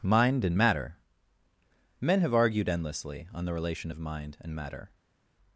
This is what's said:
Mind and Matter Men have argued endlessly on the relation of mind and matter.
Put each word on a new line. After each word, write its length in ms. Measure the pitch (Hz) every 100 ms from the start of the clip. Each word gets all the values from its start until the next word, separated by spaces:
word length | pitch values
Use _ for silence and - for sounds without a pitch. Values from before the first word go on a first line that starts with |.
Mind 400 | 92 110 123 135
and 160 | 98 87
Matter 380 | 113 80 62 - _ _ _ _ _ _ _ _ _ _
Men 220 | 139 196
have 100 | 165
argued 380 | 117 117 107 90
endlessly 580 | 87 78 73 73 71 85
on 120 | 82 87
the 80 |
relation 360 | 85 85 82 82
of 100 | 80
mind 380 | 78 76 76 73
and 120 | 82
matter. 360 | 78 73 - - _ _ _ _ _ _